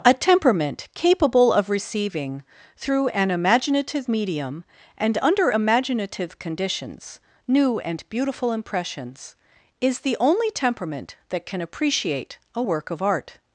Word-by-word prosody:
A 245 +1 +8
temperament 255 - +3
capable 290 -9 +5
of 205 -1 +2
receiving, 195 -9 -3 0.3
through 270 -1 0
an 195 -3 +1
imaginative 255 +9 +2
medium, 170 - -3 0.3
and 220 0 0
under 380 +2 +4
imaginative 215 -4 0
conditions, 185 +3 -6 0.3
new 260 -3 +3
and 165 -1 -6
beautiful 250 0 -2
impressions, 175 - -6 0.5
is 260 -1 +1
the 270 -4 -1
only 395 - +3
temperament 185 - -3
that 175 -1 -5
can 185 -3 -5
appreciate 295 - -2 0.2
a 240 - -2
work 165 -10 -2
of 170 +1 -6
art. 195 -7 -1
220 Hz, 125 wpm, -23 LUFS, 180-265 Hz, 0.5 s, A